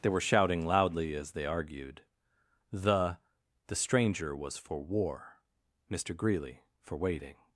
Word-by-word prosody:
They 105 - +3
were 95 -2 +1
shouting 90 -3 +4
loudly 85 -3 +3
as 75 -1 -7
they - - -5
argued. 75 -4 -6 0.7
The 95 -3 +2 0.5
The - - -6
stranger 100 - +2
was 70 +1 -7
for 75 - -7
war; 100 +7 -4 0.5
Mister 85 - -4
Greeley 80 -10 -1 0.2
for - - -8
waiting. 80 -7 -3
85 Hz, 135 wpm, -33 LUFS, 75-95 Hz, 0.7 s, shouting